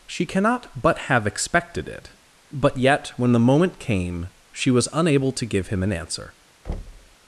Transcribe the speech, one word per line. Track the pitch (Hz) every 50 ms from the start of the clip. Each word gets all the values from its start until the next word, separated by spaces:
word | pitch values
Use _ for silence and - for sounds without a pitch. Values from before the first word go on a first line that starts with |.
| _
She | - - - 180
cannot | - - 190 202 220 247 240 - - - 123
but | - 170 - - - -
have | 139 120 104
expected | 104 - - - - - 170 170 - - - -
it. | - - 50 - - - _ _ _ _ _ _ _
But | - 139 131 143 -
yet | 127 123 131 143 143 - - -
when | - 123 123
the | 120 117
moment | 117 123 139 151 180 180 - -
came | - - 110 92 90 90 87 85 85 90 _ _ _ _
she | - - - 139
was | 123 120 117 -
unable | - 147 170 170 139 139 135 131
to | 127 - 127
give | 107 107 98 90
him | - 107 92 92
an | 101 98
answer. | 82 80 - - - - - _ _ _ _ _ _ _ - - - - - - - - _ _ _ _